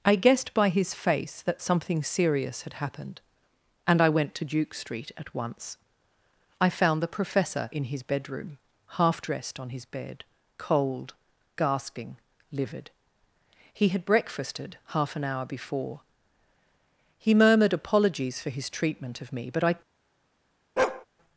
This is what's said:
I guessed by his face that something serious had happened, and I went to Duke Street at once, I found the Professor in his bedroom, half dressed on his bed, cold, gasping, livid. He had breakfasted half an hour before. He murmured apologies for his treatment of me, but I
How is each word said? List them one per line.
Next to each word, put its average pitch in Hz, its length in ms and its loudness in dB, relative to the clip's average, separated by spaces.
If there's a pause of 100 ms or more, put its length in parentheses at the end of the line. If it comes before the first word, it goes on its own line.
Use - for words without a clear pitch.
I 202 120 6
guessed 247 400 4
by 208 140 4
his 180 260 0
face - 480 -2
that - 180 -4
something 170 400 0
serious 139 640 0
had - 100 -12
happened, 135 480 -10 (640)
and 170 160 4
I 165 80 6
went 151 260 2
to 170 100 -6
Duke 156 280 -2
Street - 420 -10
at - 200 -14
once, - 420 -8 (840)
I 185 80 6
found 160 340 2
the 165 60 -4
Professor 147 640 -2
in 147 120 -2
his 127 180 -6
bedroom, 143 560 -6 (320)
half 165 300 2
dressed - 380 -8
on 123 120 -10
his 123 160 -10
bed, 127 380 -12 (360)
cold, 131 560 0 (400)
gasping, 135 600 -2 (340)
livid. 131 400 -6 (840)
He 208 140 4
had 175 180 0
breakfasted 190 720 -2 (100)
half 147 280 -2
an 147 80 -2
hour 135 220 -4
before. 135 560 -8 (1160)
He 220 160 4
murmured 214 400 8
apologies 160 640 0
for 143 120 -6
his 131 180 -6
treatment 135 500 -4
of 135 140 -10
me, 123 160 -8
but 165 140 -2
I 175 120 4 (1600)